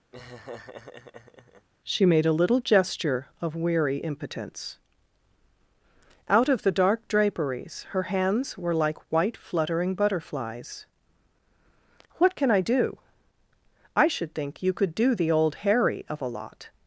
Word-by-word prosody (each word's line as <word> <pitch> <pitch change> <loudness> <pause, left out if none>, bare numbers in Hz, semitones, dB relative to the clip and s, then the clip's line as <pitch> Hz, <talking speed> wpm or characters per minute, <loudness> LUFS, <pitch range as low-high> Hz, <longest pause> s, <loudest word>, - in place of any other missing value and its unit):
She 195 - +2
made 160 -3 +5
a 160 - +4
little 180 +11 +3
gesture 175 - +2
of 165 -1 -4
weary 165 -4 0
impotence. 145 0 -8 1.5
Out 220 +5 +5
of 270 -6 +2
the 195 - +2
dark 195 +5 +1
draperies 175 - -1
her 185 -1 -1
hands 190 +7 -1
were 175 -2 -2
like 155 -1 -2
white 170 +8 +1
fluttering 170 +3 -2
butterflies. 150 - -4 1.3
"What 370 +2 +4
can 270 -5 +2
I 200 - +5
do?" 240 +7 0 1.0
"I 310 - +6
should 170 - -5
think 145 +1 -7
you 185 0 +1
could 185 -3 -1
do 245 +6 +3
the 170 -6 0
Old 155 -1 +2
Harry 210 +4 +1
of 150 - -7
a 130 - -3
lot." 120 - -11
175 Hz, 130 wpm, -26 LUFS, 155-205 Hz, 1.5 s, I